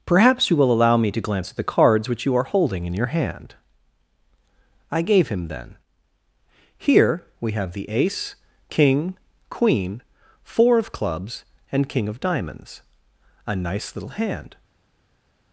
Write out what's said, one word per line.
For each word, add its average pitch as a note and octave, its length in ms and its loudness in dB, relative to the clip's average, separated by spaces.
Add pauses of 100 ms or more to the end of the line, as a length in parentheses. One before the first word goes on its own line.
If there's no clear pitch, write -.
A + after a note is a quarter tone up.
Perhaps A#3 440 4
you F3 60 4
will C#3 160 4
allow A#2 260 4
me A2+ 140 2
to A2 100 -4
glance G2 300 -4
at - 60 -10
the A2 60 -4
cards A2+ 460 2
which A#2+ 160 -4
you C3 100 0
are B2+ 80 2
holding A2+ 420 0
in F2 80 -4
your G#2+ 140 -2
hand?" A#2+ 480 -6 (1400)
I D#3+ 100 0
gave F#3+ 280 2
him F2 180 -4
then.' A#1+ 300 -10 (1000)
Here E3 460 4 (160)
we A2+ 120 -4
have G2 220 -4
the G2 140 -8
ace, C3+ 480 -4 (340)
king, D3+ 480 2 (340)
queen, A2+ 500 -2 (420)
four A#3 360 2
of A3 120 -6
clubs, F2+ 540 -6 (260)
and C#3 160 0
king G#2+ 220 -2
of A2 100 -10
diamonds. B2 640 -6 (640)
A G#2+ 100 -4
nice F#2 400 -6
little G2+ 220 -10
hand. D3+ 400 -6 (960)